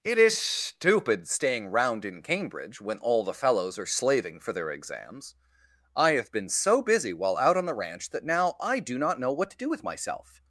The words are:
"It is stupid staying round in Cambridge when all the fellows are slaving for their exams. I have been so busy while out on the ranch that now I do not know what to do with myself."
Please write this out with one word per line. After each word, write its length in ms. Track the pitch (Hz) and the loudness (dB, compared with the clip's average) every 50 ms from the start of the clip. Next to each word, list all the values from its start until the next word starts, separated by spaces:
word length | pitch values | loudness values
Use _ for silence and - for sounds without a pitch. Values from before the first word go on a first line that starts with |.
| _ | _
"It 140 | 214 240 | 0 6
is 180 | 226 226 220 220 | 6 6 6 6
stupid 920 | - - - - - - - - _ - 180 214 202 - - 110 90 82 - | 2 -2 -2 -2 -4 -4 -6 -8 _ 4 4 4 4 4 2 0 0 0 -4
staying 380 | - - - 131 127 117 104 | -2 0 0 0 0 -2 -4
round 380 | 95 95 117 123 127 113 107 101 | 0 2 2 2 2 0 -2 -6
in 180 | 101 92 85 - | -8 -10 -10 -4
Cambridge 580 | - 170 196 190 117 - 71 67 95 - - | -4 -2 -2 -2 -6 -8 -10 -12 -12 -14 -10
when 160 | 107 101 110 | -6 -6 -6
all 260 | - - 117 120 113 101 | -2 0 2 2 4 2
the 120 | 92 87 | 0 -4
fellows 420 | - 135 131 120 98 90 92 92 | 2 2 2 4 4 0 -2 -6
are 80 | 104 95 | -8 -6
slaving 540 | - - - 123 131 139 127 101 87 80 85 | -4 -4 0 2 4 2 2 0 -4 -12 -8
for 120 | - 117 | -8 -6
their 200 | 92 90 82 78 | -4 -4 -4 -6
exams. 640 | 73 71 73 - 69 55 52 60 101 135 - - _ _ _ _ _ _ _ _ _ _ _ _ _ | -6 -8 -10 -12 -12 -12 -12 -14 -16 -16 -18 -18 _ _ _ _ _ _ _ _ _ _ _ _ _
I 180 | 139 151 160 156 | 2 4 4 4
have 180 | 127 110 - | 2 0 -2
been 180 | - 107 98 87 | -4 -4 -2 -2
so 320 | - - - 190 226 277 | -2 0 4 4 4 4
busy 320 | 254 208 220 214 147 101 87 | 4 2 2 2 2 -2 -4
while 240 | 80 92 95 92 | 0 0 0 2
out 180 | 80 131 151 180 | 4 4 4 4
on 120 | 185 180 | 4 0
the 80 | 175 147 | -2 -4
ranch 340 | 107 90 82 85 - - - | -4 -6 -6 -8 -10 -12 -8
that 140 | - - - | -8 -6 -2
now 320 | 151 165 175 180 175 - - | 0 0 2 2 0 0 -2
I 200 | - 214 262 262 | -2 -2 -2 -2
do 180 | 160 - 127 | -2 -4 -2
not 220 | 127 147 165 175 131 | -2 0 0 0 0
know 120 | 127 127 | -2 -2
what 200 | 139 147 190 196 | 0 0 -2 -4
to 60 | - | -4
do 120 | - 247 302 | -8 -4 -4
with 140 | 330 - - | -4 -4 -4
myself." 560 | 90 80 - - - 65 - - - - _ _ _ | -8 -6 -6 -6 -6 -6 -8 -10 -20 -20 _ _ _